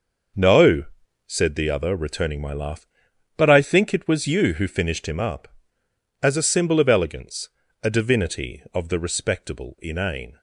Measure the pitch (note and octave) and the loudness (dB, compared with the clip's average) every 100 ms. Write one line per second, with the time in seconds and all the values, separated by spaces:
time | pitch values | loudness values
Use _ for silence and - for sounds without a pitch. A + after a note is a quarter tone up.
0 | _ _ _ G2+ F#2 A#2+ E3 D2+ - - | _ _ _ 2 6 8 8 4 -4 -20
1 | _ _ _ - E2+ D2+ D2+ D2 E2 F#2+ | _ _ _ -2 -2 0 -2 -2 -2 -4
2 | D2+ - E2 D2 D2 C#2+ D2 D#2+ _ _ | -6 -4 -6 -4 -8 -8 -8 -10 _ _
3 | _ _ _ - D3+ C#3+ C#3 F3+ G#3+ F#3+ | _ _ _ 0 6 6 6 0 2 -4
4 | - D#3 C#3+ F3 C#3+ D#2+ F#2+ - E2 D#2+ | -2 -2 -2 0 0 0 -4 -2 -4 -4
5 | - D#2+ A2 C#2+ - - _ _ _ _ | -6 -6 -6 -8 -16 -20 _ _ _ _
6 | _ _ C#3 C#3 - F3+ F3 D#3+ C3+ G#2+ | _ _ -2 0 -2 -2 2 2 4 4
7 | D#2+ C#2 - - - _ _ _ A2 A2+ | 2 -6 -14 -14 -16 _ _ _ -2 0
8 | A2 A#2+ E2+ - B1+ - - F#2 E2 F2 | 2 2 0 -6 -10 -12 -8 -6 -4 -4
9 | F2 - - F#2 - D#2 B1 - E2+ E2 | -4 -4 -4 -4 -8 -12 -12 -12 -10 -6
10 | G2 C2+ A#1+ - | -6 -6 -12 -18